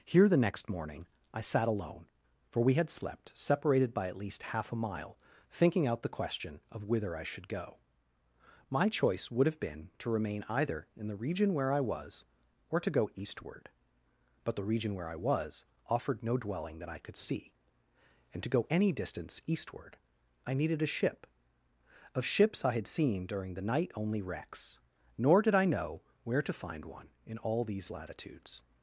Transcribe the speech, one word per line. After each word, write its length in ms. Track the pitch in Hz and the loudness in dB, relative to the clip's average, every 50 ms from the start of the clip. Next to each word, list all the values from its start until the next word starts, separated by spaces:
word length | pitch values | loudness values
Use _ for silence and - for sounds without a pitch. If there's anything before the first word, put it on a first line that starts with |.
| _ | _
Here, 240 | - - 175 202 | 6 8 8 8
the 100 | 208 185 | 10 8
next 300 | 143 117 101 - - - | 6 4 4 0 -2 -4
morning, 400 | - 95 87 78 80 76 78 85 _ _ _ _ _ | -4 -6 -6 -6 -8 -10 -12 -16 _ _ _ _ _
I 100 | - - | -4 2
sat 260 | - - - 123 113 | 4 6 6 6 4
alone 400 | 117 110 101 85 78 - 82 85 _ _ _ _ _ _ _ _ _ | 4 0 0 -2 -6 -12 -14 -16 _ _ _ _ _ _ _ _ _
for 120 | - 120 | 0 4
we 120 | 117 131 131 | 4 6 6
had 160 | 151 170 151 | 4 2 2
slept 420 | - - - - - _ _ - _ | 0 0 0 -4 -8 _ _ -12 _
separated 600 | - - - 143 143 - 151 135 131 131 117 117 | 0 4 4 4 4 4 4 4 4 4 2 0
by 140 | 107 95 | -4 -4
at 100 | 92 92 | -4 -6
least 340 | 95 104 98 - - - - | -6 -6 -4 -4 -6 -4 -4
half 200 | - 110 107 - | -4 -4 -2 -2
a 100 | 117 113 | -4 -4
mile 360 | 113 104 90 76 - - - _ _ - - - _ _ | -4 -4 -4 -8 -10 -10 -14 _ _ -20 -20 -20 _ _
thinking 360 | - - 170 175 - 180 151 | 2 4 4 4 6 4 2
out 160 | 123 117 - | 2 0 0
the 160 | - - - | -2 -6 -4
question 420 | - 92 - - - - 82 73 73 _ _ | -2 -4 -4 -4 -6 -6 -10 -12 -14 _ _
of 140 | - 104 104 | -12 -12 -2
whither 300 | 101 117 113 104 92 82 | 0 0 0 0 -2 -6
I 80 | 80 82 | -6 -6
should 240 | - - - 90 | -8 -10 -12 -10
go: 300 | - 107 92 78 - - _ _ _ _ _ _ _ _ _ _ _ _ _ _ - - - _ | -8 -8 -8 -8 -10 -14 _ _ _ _ _ _ _ _ _ _ _ _ _ _ -20 -20 -20 _
my 220 | _ 131 135 180 214 | _ 0 2 2 2
choice 400 | - - - 113 92 92 - - | 2 2 2 2 2 0 -4 -2
would 160 | 120 117 139 | 2 2 2
have 140 | 156 156 - | 2 2 -2
been 320 | - 82 76 78 80 87 _ _ | -8 -8 -6 -10 -14 -16 _ _
to 100 | - 123 | -2 0
remain 340 | 113 110 110 104 104 104 101 - | 0 2 0 0 -2 -4 -4 -2
either 380 | 110 127 147 - 80 78 - _ _ | 0 0 0 0 -2 -6 -8 _ _
in 100 | - 107 | -10 -8
the 80 | 107 104 | -8 -6
region 380 | 98 110 143 180 185 208 202 185 | -6 -4 -4 0 2 2 2 2
where 180 | 143 135 135 | 2 0 2
I 100 | 139 143 | 2 2
was, 440 | 135 107 82 73 73 71 - - - _ _ _ _ _ _ _ _ _ | 0 0 -2 -4 -6 -10 -12 -12 -12 _ _ _ _ _ _ _ _ _
or 80 | 160 170 | -2 0
to 100 | - 190 | 0 2
go 220 | 147 135 110 - - | 2 2 0 0 -4
Eastward: 560 | - 101 - - - - 67 - - _ - _ _ _ _ _ _ _ _ _ _ _ _ _ _ _ | -8 -8 -8 -8 -8 -12 -12 -14 -14 _ -20 _ _ _ _ _ _ _ _ _ _ _ _ _ _ _
but 120 | 117 110 | -4 -4
the 80 | - 95 | -2 -2
region 320 | 104 113 113 107 107 101 | -2 -2 0 0 -2 -4
where 120 | 92 87 | -4 -6
I 80 | 80 80 | -8 -8
was 500 | 80 92 131 139 92 78 76 - - - _ _ _ _ | -4 -2 0 0 0 -2 -6 -8 -10 -10 _ _ _ _
offered 380 | - 117 120 - - 127 107 - | -2 -2 0 0 -2 -4 -2 -2
no 120 | 113 120 | -2 -2
dwelling 440 | 123 123 101 98 85 78 80 80 82 | -2 -2 -4 -6 -6 -6 -8 -8 -10
that 100 | 85 85 | -10 -10
I 80 | 80 | -10
could 200 | 78 - - - | -12 -12 -6 0
see; 360 | - - - 139 - - - _ _ _ _ _ _ _ _ _ _ _ _ _ _ _ _ - | 2 2 2 2 0 -6 -14 _ _ _ _ _ _ _ _ _ _ _ _ _ _ _ _ -10
and 80 | - | -8
to 80 | - 123 | -2 2
go 180 | - 120 113 - | 2 2 2 2
any 240 | 156 175 202 202 | 2 2 4 2
distance 480 | 147 104 95 - - - 82 85 - - _ | 2 0 -4 -4 -4 -6 -6 -4 -6 -6 _
Eastward, 500 | - 160 - - - - - - - - _ _ _ _ _ _ _ _ _ _ | -2 -2 -2 -4 -8 -10 -16 -16 -18 -20 _ _ _ _ _ _ _ _ _ _
I 80 | - 135 | -4 -2
needed 260 | 135 151 160 165 147 | 0 0 0 0 0
a 60 | 156 | -2
ship. 400 | 147 - - - 165 - _ - _ _ _ _ _ _ _ _ _ _ _ _ _ - - - - _ | -2 0 0 0 0 0 _ -20 _ _ _ _ _ _ _ _ _ _ _ _ _ -20 -20 -20 -6 _
Of 100 | 131 123 | -4 -2
ships 400 | - - - 202 220 - - - | 0 4 4 4 4 4 0 0
I 80 | 131 | 0
had 140 | 113 120 101 | 0 2 2
seen 400 | - - - 156 131 101 92 92 | 2 4 4 4 2 2 0 -2
during 280 | 92 107 98 92 92 90 | -4 -4 -4 -4 -4 -6
the 140 | 92 95 107 | -4 -2 0
night 220 | 120 151 180 175 - | 0 0 0 -2 -4
only 280 | 110 107 107 110 107 | -4 -2 -2 -2 -2
wrecks, 560 | 95 92 87 - - _ - - - - - - _ _ _ _ _ _ _ | -2 -4 -6 -8 -10 _ -8 -6 -6 -6 -6 -10 _ _ _ _ _ _ _
nor 260 | - 117 139 170 208 | 0 4 6 6 6
did 120 | 202 226 202 | 6 4 4
I 100 | 190 190 | 4 4
know 380 | 185 139 95 80 76 80 - _ _ _ _ | 4 2 0 -2 -6 -8 -12 _ _ _ _
where 180 | _ 117 120 143 | _ -2 -2 0
to 120 | 151 - | 0 -2
find 320 | - - - 87 85 78 - | -6 -6 -8 -10 -10 -10 -10
one 240 | 80 - - - - _ _ _ | -12 -14 -14 -16 -20 _ _ _
in 100 | - 110 113 | -12 -12 -6
all 260 | - 113 113 120 120 | -4 -2 -2 -2 -2
these 260 | 104 101 95 90 - | -2 -4 -4 -4 -6
latitudes. 720 | 87 85 78 76 - - - - - - _ - - - _ _ _ _ | -6 -8 -10 -12 -12 -12 -12 -12 -14 -10 _ -10 -10 -10 _ _ _ _